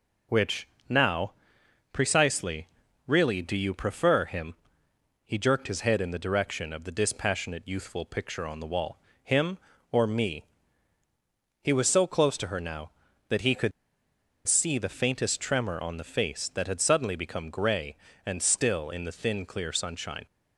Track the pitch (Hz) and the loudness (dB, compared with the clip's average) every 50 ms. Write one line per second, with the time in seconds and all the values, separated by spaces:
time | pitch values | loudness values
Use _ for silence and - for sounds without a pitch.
0 | _ _ _ _ _ _ 117 110 101 - - - - _ _ _ _ - 123 139 | _ _ _ _ _ _ 4 4 4 4 -2 -8 -8 _ _ _ _ 2 4 4
1 | 135 104 87 82 95 - _ _ _ _ _ _ _ _ _ _ _ _ - - | 4 4 2 0 -2 -4 _ _ _ _ _ _ _ _ _ _ _ _ -2 -2
2 | 135 - - 160 151 135 - - - 113 80 78 78 _ _ _ _ _ _ _ | 0 4 6 4 4 4 2 -2 -4 -4 -6 -6 -10 _ _ _ _ _ _ _
3 | _ - 139 175 175 127 101 90 87 - 104 98 95 98 95 - - 104 - - | _ 2 4 4 4 4 2 -2 -2 -2 -2 0 0 -2 -2 -2 -4 -4 -2 2
4 | - 175 160 110 85 - - 87 80 80 - _ _ _ _ _ _ _ _ _ | 4 4 4 4 2 -2 -4 -6 -6 -8 -12 _ _ _ _ _ _ _ _ _
5 | _ _ _ _ _ _ - 107 - 131 135 131 - - 98 - - 117 110 98 | _ _ _ _ _ _ -4 2 4 2 2 2 0 -6 -6 0 2 2 4 4
6 | 95 87 85 82 82 92 98 101 98 - - - 82 78 80 78 82 92 82 - | 2 -2 -4 -4 -2 0 0 0 0 0 -4 -8 -8 -8 -8 -8 -10 -8 -2 0
7 | 107 - - - - 104 95 - - - 87 82 - - 92 95 - - - 87 | 0 0 0 -2 0 0 0 0 -4 -6 -8 -8 -6 -6 -6 -6 -6 -4 -6 -6
8 | 82 _ - 110 - - - - 85 78 78 78 78 78 87 90 80 - - _ | -6 _ -6 -6 -6 -6 -8 -6 -6 -6 -6 -8 -6 -4 -2 -2 -4 -4 -8 _
9 | _ _ _ _ _ - 131 139 156 175 190 - _ _ _ _ _ _ - 120 | _ _ _ _ _ 2 2 2 2 0 -6 -10 _ _ _ _ _ _ 2 2
10 | 117 107 107 117 113 95 78 73 - _ _ _ _ _ _ _ _ _ _ _ | 2 4 2 0 0 0 -2 -8 -12 _ _ _ _ _ _ _ _ _ _ _
11 | _ _ _ _ _ _ _ _ _ _ _ _ _ 143 139 131 120 - - 185 | _ _ _ _ _ _ _ _ _ _ _ _ _ 2 2 4 4 4 4 4
12 | 185 175 - - 151 139 - - - 90 98 90 85 82 80 76 78 - _ _ | 4 4 4 4 4 4 4 -2 -6 -4 -4 -4 -4 -6 -6 -8 -10 -12 _ _
13 | _ _ _ _ _ _ 110 104 104 131 127 - - 107 - _ _ _ _ _ | _ _ _ _ _ _ -2 2 2 2 2 2 0 -2 -2 _ _ _ _ _
14 | _ _ _ _ _ _ _ _ _ - - - - 170 147 120 101 92 - - | _ _ _ _ _ _ _ _ _ 2 2 2 2 0 -2 -2 -2 -4 -2 0
15 | 127 123 131 - 120 104 - - - - 139 131 120 101 85 80 80 85 85 80 | 0 0 2 0 -2 -2 -2 -4 -2 0 0 0 2 0 -4 -4 -4 -6 -6 -8
16 | 80 - - 120 110 76 73 - - - _ 95 90 92 95 - - - 156 160 | -10 -4 -2 0 0 0 -2 -8 -10 -6 _ -4 -4 -2 -2 -2 2 2 2 2
17 | 135 101 90 80 85 - - 95 80 80 - - 98 110 107 90 76 71 - _ | 2 -4 -4 -4 -6 -6 -6 -8 -8 -6 -4 -2 0 0 0 0 -2 -8 -12 _
18 | - - - _ _ 104 92 85 - - - - 135 120 101 82 76 78 87 87 | -20 -20 -20 _ _ -6 -4 -2 0 0 0 2 2 2 2 0 -2 -6 -6 -6
19 | 87 85 - - - 117 107 101 90 - - 101 87 80 - - - 87 82 - | -6 -8 -8 -4 -4 -2 -2 -2 -6 -6 -6 -6 -6 -4 -4 -4 -4 -4 -8 -8
20 | - - 76 73 - _ _ _ _ _ _ | -10 -8 -10 -10 -12 _ _ _ _ _ _